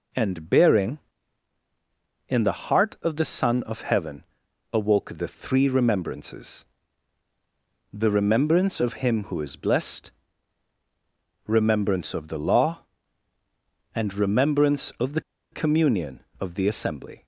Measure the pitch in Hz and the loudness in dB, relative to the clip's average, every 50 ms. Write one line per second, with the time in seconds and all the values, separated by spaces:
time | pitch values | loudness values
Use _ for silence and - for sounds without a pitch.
0 | _ _ _ 131 113 101 92 85 80 85 123 147 175 165 127 104 95 104 147 151 | _ _ _ -2 -2 -2 -2 -6 -4 2 4 6 6 6 6 4 2 0 -6 -8
1 | _ _ _ _ _ _ _ _ _ _ _ _ _ _ _ _ _ _ _ _ | _ _ _ _ _ _ _ _ _ _ _ _ _ _ _ _ _ _ _ _
2 | _ _ _ _ _ _ 131 120 107 98 90 - - - 143 160 208 208 - _ | _ _ _ _ _ _ 0 2 2 2 -2 -2 -2 0 2 2 2 0 -4 _
3 | - 170 151 147 156 - - - - 120 120 123 - - 110 - - - 120 101 | -6 -4 -2 -2 -4 -4 -2 0 0 0 0 0 -2 -4 -8 -8 -2 0 0 0
4 | 80 78 71 73 - _ _ _ _ _ _ _ _ _ - 110 104 104 104 101 | 0 -4 -10 -12 -18 _ _ _ _ _ _ _ _ _ -4 -2 2 4 2 2
5 | - - - 80 85 82 - - - - 131 131 139 139 127 131 123 120 107 95 | 2 -4 -8 -6 -6 -8 -8 -14 -6 -2 0 0 2 2 2 2 2 2 2 0
6 | 82 76 69 71 - - - 55 - - - - - _ _ _ _ _ _ _ | -2 -4 -8 -8 -10 -14 -14 -12 -12 -12 -12 -12 -16 _ _ _ _ _ _ _
7 | _ _ _ _ _ _ _ _ _ _ _ _ _ _ _ _ _ _ - 104 | _ _ _ _ _ _ _ _ _ _ _ _ _ _ _ _ _ _ -6 0
8 | 110 107 101 101 101 104 107 120 147 151 165 180 190 196 - - 123 120 - - | 0 2 4 4 4 4 4 4 4 4 2 2 2 0 0 0 -2 -2 -2 -2
9 | - 123 113 110 98 - 95 80 76 71 - - - 101 120 156 - - - - | 0 0 0 0 -2 -4 -4 -6 -6 -6 -8 -4 0 2 2 2 0 -4 -8 -10
10 | - - _ _ _ _ _ _ _ _ _ _ _ _ _ _ _ _ _ _ | -12 -16 _ _ _ _ _ _ _ _ _ _ _ _ _ _ _ _ _ _
11 | _ _ _ _ _ _ _ _ _ - 110 110 110 110 110 107 101 101 95 92 | _ _ _ _ _ _ _ _ _ 0 2 2 4 4 2 2 2 0 0 0
12 | 87 - - 85 78 78 82 76 76 87 104 120 131 160 170 - _ _ _ _ | -2 -4 -6 -6 -6 -6 -8 -4 0 2 4 4 2 2 -2 -8 _ _ _ _
13 | _ _ _ _ _ _ _ _ _ _ _ _ _ _ _ _ _ _ _ 117 | _ _ _ _ _ _ _ _ _ _ _ _ _ _ _ _ _ _ _ -4
14 | 110 101 92 101 104 98 104 120 139 156 147 143 147 143 147 139 - - - _ | -4 -4 -2 -2 0 0 2 2 2 2 2 2 2 2 2 -2 -4 -10 -6 _
15 | 127 135 147 156 - _ _ _ _ _ _ - - 156 151 160 160 147 113 92 | -6 -4 -4 -8 -8 _ _ _ _ _ _ -4 0 0 2 2 2 2 2 0
16 | 78 69 65 64 - _ _ - 98 90 85 98 95 101 107 - - 104 80 67 | -2 -6 -10 -14 -20 _ _ -8 -8 -6 -2 0 0 0 0 0 -4 -4 -6 -6
17 | - - - - _ | -12 -14 -16 -18 _